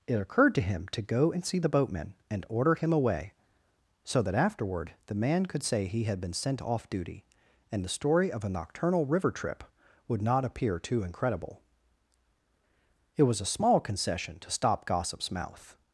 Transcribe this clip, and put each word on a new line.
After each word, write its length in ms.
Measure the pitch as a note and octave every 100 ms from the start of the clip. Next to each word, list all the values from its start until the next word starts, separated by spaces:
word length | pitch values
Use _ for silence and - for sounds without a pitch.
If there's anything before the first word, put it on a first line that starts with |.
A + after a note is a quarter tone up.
| -
It 80 |
occurred 400 | A2+ F#2+ - C#4
to 60 | G3+
him 260 | F#2 F2 F2
to 100 | -
go 300 | G#2 A#2 D#3+
and 140 | F3+
see 140 | - F#3
the 100 | D#3+
boatman 460 | C#3+ C#3 F2 F2 - _
and 160 | G#2+ -
order 260 | A2 C#3
him 180 | D#3+ D#3+
away 420 | D#3+ B2 E2 G#2 _ _ _ _ _ _ _
so 180 | - C3+
that 140 | G2+ G2+
afterward 580 | G3 - G2+ F2+ D#2+ - -
the 80 |
man 320 | G#2 A#2+ F3 F#3
could 160 | D3
say 240 | - A2+ F#2+
he 180 | A2+
had 160 | A2 G2
been 140 | F2+
sent 280 | E2+ C3+ C3+
off 280 | - A#2 -
duty, 360 | G2 E2+ - _ _ _ _ _
and 140 | G#2
the 60 | F2+
story 420 | - D3 E3 F#3+
of 120 | A2
a 60 | G#2
nocturnal 560 | F#2 D#2+ - E3+ F3+ C3+
river 240 | E3+ C3+
trip 320 | - - - - _ _ _ -
would 140 | A2+
not 220 | G#2+ B2+
appear 360 | C3 - A#2+ E2+
too 240 | - A#2+
incredible. 580 | F2+ F2 B2+ F#2 - - _ _ _ _ _ _ _ _ _ _ _ _ _ _ _ -
It 80 |
was 160 | C3+ G#2
a 60 | F#2+
small 340 | - A3 G3+
concession 600 | - F#2+ - E2 - D#2+
to 100 | -
stop 360 | - A#2+ G2 -
gossip's 440 | F2 F2 - -
mouth. 460 | F#2 - - - - _